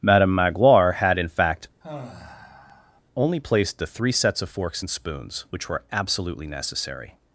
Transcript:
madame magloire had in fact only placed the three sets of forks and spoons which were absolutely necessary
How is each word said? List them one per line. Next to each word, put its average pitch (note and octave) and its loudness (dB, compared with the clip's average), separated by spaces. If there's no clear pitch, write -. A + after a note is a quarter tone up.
madame G2 6
magloire F2+ 6
had F#2 0
in E2+ -4
fact E2 -2
only D#3 0
placed G#2 0
the E2 -4
three B2 -4
sets G#2 0
of F2+ -8
forks F2 -8
and F#2 -10
spoons C#2 -10
which - -10
were D#2 -6
absolutely F#2 -6
necessary C2+ -10